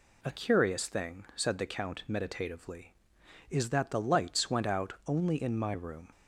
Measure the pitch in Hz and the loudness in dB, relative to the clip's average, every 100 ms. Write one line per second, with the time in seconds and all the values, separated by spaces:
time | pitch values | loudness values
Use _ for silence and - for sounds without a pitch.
0 | - - 135 - - 214 104 90 - 104 | -20 -8 -8 -6 4 6 6 2 -2 -2
1 | 85 90 104 - 123 95 98 - 95 85 | -2 -6 -14 -2 0 0 -2 -2 -4 -6
2 | - 104 90 - 90 82 - 87 90 _ | -4 -2 -2 -4 -6 -6 -10 -12 -14 _
3 | _ _ - - - 143 117 139 131 117 | _ _ -20 -20 -4 -2 2 0 0 -2
4 | 110 170 87 - - 120 107 98 95 - | 2 2 2 -2 0 0 2 0 -2 -6
5 | - 147 175 151 127 113 107 98 85 80 | 0 2 2 2 0 0 0 -2 -6 -10
6 | 90 - | -14 -20